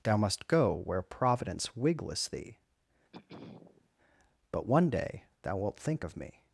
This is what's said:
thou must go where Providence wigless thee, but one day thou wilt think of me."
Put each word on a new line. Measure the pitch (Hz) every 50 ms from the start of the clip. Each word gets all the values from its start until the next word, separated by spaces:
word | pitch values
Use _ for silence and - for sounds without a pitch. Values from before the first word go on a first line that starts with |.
| _
thou | 113 107
must | 107 104 98 - - -
go | - 165 165 135 98 78
where | 82 87 - 90 92
Providence | 90 _ - - 127 127 123 123 - 98 87 - - - -
wigless | 117 123 156 170 - - - - - -
thee, | - - 71 - - 113 _ _ _ _ _ _ _ _ _ _ _ - - - _ - - - - - - - - _ _ _ _ _ _ _ _ _ _ _ _ _ _ _ _
but | - 85 78
one | 110 127 160 180 160
day | 110 82 - - - - - _ _ _
thou | - - 95
wilt | 95 101 104 -
think | - - 147 160 -
of | - 82 -
me." | - 71 - _ _ _ _